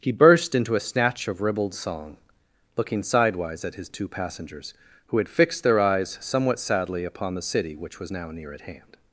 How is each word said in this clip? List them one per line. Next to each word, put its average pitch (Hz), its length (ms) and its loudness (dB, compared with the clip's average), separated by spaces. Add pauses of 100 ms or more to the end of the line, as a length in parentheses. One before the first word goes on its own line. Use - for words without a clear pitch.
He 131 100 -2
burst 165 440 8
into 117 180 0
a 107 60 2
snatch - 480 -2
of 95 140 -4
ribald 104 340 0
song, 78 420 -8 (580)
looking 110 280 -2
sidewise 90 600 0
at 87 120 -8
his 85 120 -10
two - 200 -8
passengers, 85 680 -10 (340)
who 117 120 0
had 104 100 -2
fixed - 340 2
their 113 160 4
eyes 95 400 2
somewhat 131 400 0
sadly 90 460 -2
upon 92 300 -6
the 90 80 -6
city 82 320 -2
which 80 240 -12
was 85 120 -10
now 85 220 -8
near 78 220 -12
at 73 80 -14
hand. - 360 -18 (160)